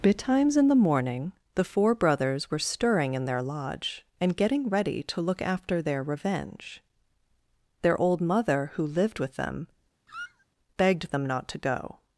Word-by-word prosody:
Betimes 260 +8 +4
in 280 -1 +7
the 285 - +6
morning, 145 - +3 0.2
the 185 - +2
four 205 +5 +3
brothers 145 - +1
were 155 - -2
stirring 155 - +1
in 130 0 -3
their 125 -1 -2
lodge 140 0 -6 0.2
and 180 0 +1
getting 250 +8 +1
ready 200 -7 -1
to 175 - -4
look 185 +2 -2
after 185 -1 -2
their 145 -4 -2
revenge. 150 +7 -6 1.0
Their 170 -1 +5
old 180 0 +2
mother, 170 -6 +1
who 160 - -2
lived 180 +9 -1
with 130 0 -4
them, 155 - -6 1.1
begged 185 -2 +2
them 140 -1 -1
not 130 -1 -4
to - - -7
go. - - -4
175 Hz, 160 wpm, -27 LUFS, 140-200 Hz, 1.1 s, in